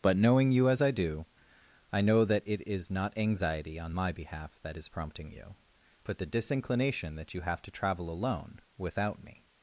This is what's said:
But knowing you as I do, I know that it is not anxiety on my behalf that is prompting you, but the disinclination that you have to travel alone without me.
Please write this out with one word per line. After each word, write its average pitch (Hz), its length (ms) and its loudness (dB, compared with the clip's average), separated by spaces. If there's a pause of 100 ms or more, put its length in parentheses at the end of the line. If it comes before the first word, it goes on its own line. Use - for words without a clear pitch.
But 95 160 6
knowing 127 340 6
you 127 180 6
as 131 120 2
I 139 100 4
do, 82 340 -2 (680)
I 101 80 2
know 110 240 6
that 104 200 2
it 104 220 -2
is 98 220 -2
not 95 280 -2
anxiety 82 600 -2
on 82 180 -6
my 90 200 0
behalf 78 480 -12
that 80 160 -10
is - 120 -12
prompting 78 420 -8
you, - 240 -16 (480)
but - 160 -6
the 92 60 -2
disinclination 120 920 -2
that 78 180 -10
you 90 80 -6
have 85 220 -4
to - 80 -14
travel 90 380 -4
alone 85 500 -6 (180)
without 98 460 -4
me. - 220 -20 (180)